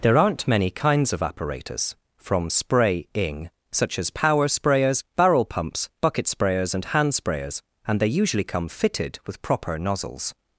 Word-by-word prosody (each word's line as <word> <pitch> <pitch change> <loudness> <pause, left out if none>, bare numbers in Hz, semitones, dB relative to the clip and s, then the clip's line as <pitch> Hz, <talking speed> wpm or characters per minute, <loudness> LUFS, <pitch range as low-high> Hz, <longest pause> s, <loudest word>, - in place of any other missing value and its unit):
There 115 -1 +6
aren't 205 -1 +3
many 100 -7 +3
kinds 145 +4 +2
of - - -4
apparatus - - -4 0.2
from 90 -4 -2
spray 100 -1 +2
ing, 80 -5 -4 0.2
such - - 0
as - - -1
power 150 -2 +3
sprayers, 135 -2 +3
barrel 175 -8 +6
pumps, 85 -6 -4
bucket - - +1
sprayers, 95 -2 0
and 95 -1 -4
hand 150 -1 +2
sprayers, 70 - -2 0.3
and 105 -1 0
they 105 - +3
usually 160 - +1
come 85 -2 -4
fitted - - -2
with - - -10
proper 80 -2 -2
nozzles. 95 +3 -4
105 Hz, 160 wpm, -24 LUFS, 90-145 Hz, 0.3 s, There